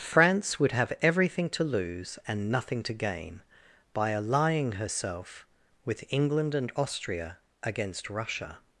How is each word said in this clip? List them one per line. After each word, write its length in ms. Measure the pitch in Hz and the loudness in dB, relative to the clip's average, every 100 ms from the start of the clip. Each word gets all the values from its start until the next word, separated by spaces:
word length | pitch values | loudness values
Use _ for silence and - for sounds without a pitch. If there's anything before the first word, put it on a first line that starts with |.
France 580 | - 160 170 196 - - | 6 8 8 6 -2 2
would 120 | 139 | 2
have 200 | 120 117 - | 4 0 4
everything 440 | 160 175 180 - 170 | 2 4 2 0 -2
to 160 | - | -2
lose 540 | 160 113 87 87 90 - - | 0 0 -2 -6 -10 -12 -6
and 220 | 107 104 | -4 0
nothing 320 | 127 - 123 | -2 -2 -6
to 100 | 107 | -4
gain 520 | 110 107 87 82 90 _ - - - _ | -4 -2 -4 -8 -14 _ -20 -20 -20 _
by 160 | 107 107 | 0 2
allying 640 | 107 107 139 160 160 131 | 2 2 2 4 2 0
herself 720 | 98 107 - 101 87 - - - _ _ _ | -2 -4 -4 -4 -6 -12 -18 -20 _ _ _
with 180 | - 107 - | -6 -6 -2
England 460 | 135 143 151 156 | 0 2 2 0
and 160 | 143 123 | 0 -2
Austria 640 | - 139 - - 87 82 92 _ _ | -2 -2 -2 -6 -6 -6 -12 _ _
against 460 | 117 104 98 87 - | -6 -2 -4 -6 -6
Russia. 520 | 104 113 - 78 - _ _ | -6 -4 -6 -8 -14 _ _